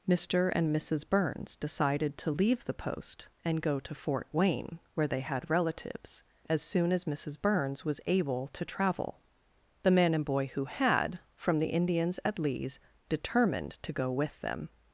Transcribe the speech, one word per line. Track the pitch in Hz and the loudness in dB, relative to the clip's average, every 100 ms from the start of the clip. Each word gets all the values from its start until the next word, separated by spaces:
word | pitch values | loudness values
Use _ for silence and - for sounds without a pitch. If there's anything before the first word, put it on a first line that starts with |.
| - | 4
Mister | 180 - 180 185 | 2 4 2 2
and | - 160 | 2 2
Missus | 151 - 156 | 2 0 -2
Burns | - 202 170 - - | 2 2 2 -2 -10
decided | - 147 - 143 143 151 - | -6 -8 0 2 2 -2 -2
to | - | -4
leave | 147 208 247 | 2 2 2
the | - | -2
post | - - - - - - _ | -6 -6 -6 -8 -12 -16 _
and | 165 160 | -2 0
go | 156 139 | 0 -2
to | - | -4
Fort | 143 - 135 - | -8 -2 -2 -2
Wayne, | 151 196 123 - 165 _ | 0 2 0 -6 -12 _
where | - 151 | -2 0
they | 131 | -2
had | 131 135 - | -2 -6 0
relatives, | 165 165 - - - - - _ _ - | 0 0 -4 -10 -10 -10 -10 _ _ 0
as | 160 | 0
soon | - 180 170 | 2 2 2
as | 180 160 | 2 0
Missus | 143 - 147 | -4 -6 -2
Burns | 202 202 139 139 | 0 2 0 -2
was | 156 147 - | -4 -4 0
able | 190 143 127 139 | 0 2 -2 -4
to | - 170 | -8 -8
travel. | - 190 - - - _ _ _ _ _ _ | 0 0 0 -6 -8 _ _ _ _ _ _
The | 190 | 6
man | 185 175 | 6 6
and | 156 | 2
boy | 147 139 135 | 0 0 0
who | - 135 | -4 -4
had | - 247 139 - 180 _ _ | 0 2 2 0 -6 _ _
from | - 156 | 0 2
the | 160 | 2
Indians | 170 175 165 170 180 | 2 2 2 0 -2
at | 208 208 | -4 -2
Lee's | 151 127 131 - _ _ _ | -2 -2 -6 -8 _ _ _
determined | 156 - 240 226 104 71 - | -4 0 2 2 0 -6 -8
to | - | -8
go | 147 127 | -2 -2
with | 127 151 - | 0 -2 -2
them. | 53 60 156 _ _ | -6 -4 -8 _ _